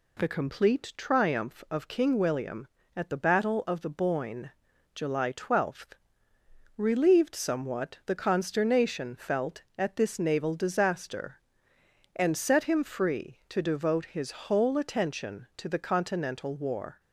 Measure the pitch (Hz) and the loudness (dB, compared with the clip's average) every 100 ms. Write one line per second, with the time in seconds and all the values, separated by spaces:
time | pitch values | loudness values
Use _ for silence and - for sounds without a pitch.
0 | _ - 165 - 143 - 202 262 - - | _ -4 -2 -2 -4 2 4 4 -4 -14
1 | - 269 190 123 110 - - 156 - - | 0 4 4 2 -2 -8 -6 -6 -4 0
2 | 262 247 175 147 113 110 131 _ _ - | 2 4 2 2 -2 -8 -12 _ _ -8
3 | 170 139 160 180 214 220 - 175 160 151 | -6 0 4 4 4 -2 -2 -4 -6 -2
4 | 180 160 117 120 127 _ _ _ _ - | 0 0 -2 -8 -12 _ _ _ _ -8
5 | 147 135 127 - - 233 120 - - - | -4 0 -2 -4 0 2 2 -6 -20 -20
6 | _ _ _ _ _ - - - 214 233 | _ _ _ _ _ -20 -18 -2 0 4
7 | 320 359 302 - - 127 131 120 139 - | 6 6 4 -2 -4 -2 -4 -4 -6 -8
8 | - 185 214 185 190 220 214 247 233 - | -6 -2 2 0 0 0 2 4 2 -2
9 | 123 123 - 135 139 - _ - 196 - | -8 -10 -2 -2 -2 -6 _ -4 -4 0
10 | 220 - 165 151 156 165 185 185 196 175 | -2 0 0 2 0 -2 -2 2 2 0
11 | - 101 - - _ _ _ _ _ _ | -8 -10 -10 -16 _ _ _ _ _ _
12 | _ - 175 156 - 277 - 320 285 - | _ -2 0 0 2 2 4 0 0 -2
13 | 185 127 - - _ - 160 151 160 160 | 0 0 -6 -18 _ -2 0 0 2 0
14 | - 170 131 - - 202 247 277 294 240 | -2 -8 -8 -10 0 2 4 0 -2 -2
15 | 170 - 104 101 123 - 175 165 - 180 | -2 -4 -8 -10 -14 -10 -4 -4 0 0
16 | 180 185 139 127 143 143 139 113 - - | 0 -2 -4 -4 -8 -4 -4 -4 -6 -14
17 | _ | _